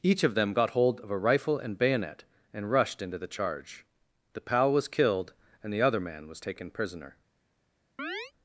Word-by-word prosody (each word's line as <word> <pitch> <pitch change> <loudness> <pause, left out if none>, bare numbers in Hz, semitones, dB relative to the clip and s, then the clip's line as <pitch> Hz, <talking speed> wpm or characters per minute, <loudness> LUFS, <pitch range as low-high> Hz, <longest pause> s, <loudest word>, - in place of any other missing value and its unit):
Each 195 +1 +4
of - - +4
them 105 -2 +2
got 115 0 +3
hold 125 -1 +3
of 105 - -16
a 100 - -1
rifle 145 +8 +3
and 110 -7 -8
bayonet 125 - +1 0.3
and 105 0 -6
rushed 135 -5 +2
into 90 -1 -6
the - - -8
charge. - - -6 0.5
The - - -8
pal 130 +3 +3
was 145 -1 +2
killed 95 -3 +1 0.3
and 105 - -7
the 105 - 0
other 130 -6 +4
man 80 -4 -10
was 80 0 -14
taken - - -9
prisoner. - - -7
110 Hz, 185 wpm, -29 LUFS, 95-130 Hz, 0.5 s, Each